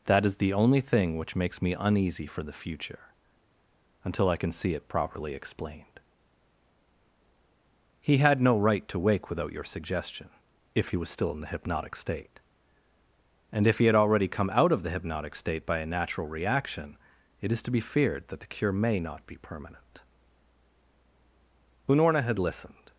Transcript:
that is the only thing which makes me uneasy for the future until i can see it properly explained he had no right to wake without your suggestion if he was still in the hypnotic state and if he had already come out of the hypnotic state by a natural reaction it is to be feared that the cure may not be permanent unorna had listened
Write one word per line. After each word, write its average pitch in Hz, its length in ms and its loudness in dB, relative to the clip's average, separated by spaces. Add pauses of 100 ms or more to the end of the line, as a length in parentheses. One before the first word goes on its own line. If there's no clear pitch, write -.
that 101 200 4
is 98 120 0
the 98 160 2
only 120 280 4
thing 92 360 0
which 80 180 -8
makes 90 260 -2
me 90 120 0
uneasy 95 520 0
for 78 180 -8
the 76 100 -10
future - 600 -12 (880)
until 95 260 2
i 85 80 2
can 90 140 -2
see 87 220 -2
it - 160 -6
properly 76 460 -4
explained - 680 -12 (2000)
he 147 180 2
had 143 240 4
no 123 180 6
right 104 300 2
to 95 100 -4
wake 98 300 2
without 80 240 -4
your 76 100 -8
suggestion - 680 -8 (420)
if - 160 0
he - 80 -2
was 82 140 -4
still 85 200 -2
in 76 100 -8
the 76 120 -8
hypnotic 82 420 -4
state - 440 -8 (1120)
and 107 160 2
if 110 100 4
he 120 80 4
had 110 100 6
already 107 320 4
come 95 220 -2
out 135 240 4
of 110 80 0
the 85 100 -4
hypnotic 80 440 -6
state 80 320 -6
by 85 100 0
a 80 80 -4
natural 85 420 -4
reaction 80 720 -4 (420)
it 101 120 -4
is 113 120 -2
to - 80 -4
be 120 100 0
feared 107 480 -2
that - 120 -12
the - 60 -16
cure - 260 -2
may 107 260 0
not 80 280 -6
be - 120 -16
permanent - 640 -16 (1900)
unorna 151 340 4
had 117 160 0
listened - 460 -4 (120)